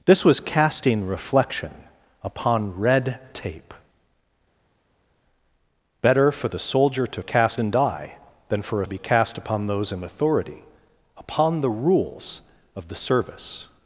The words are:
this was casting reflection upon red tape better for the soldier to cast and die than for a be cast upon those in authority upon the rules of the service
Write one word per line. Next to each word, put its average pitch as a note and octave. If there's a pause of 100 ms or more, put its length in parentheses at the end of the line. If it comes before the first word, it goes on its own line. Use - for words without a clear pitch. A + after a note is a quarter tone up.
this F#3
was D3+
casting C#3
reflection F#2+ (520)
upon A2
red B2 (140)
tape - (2250)
better C3
for -
the E2+
soldier C3+
to -
cast A#2
and G#2+
die G2 (340)
than G#2
for G2+
a F#2
be F#2+
cast A2+
upon G#2
those G2+
in F2+
authority C3 (540)
upon D#3+
the C3+
rules A#2 (340)
of F2
the -
service - (200)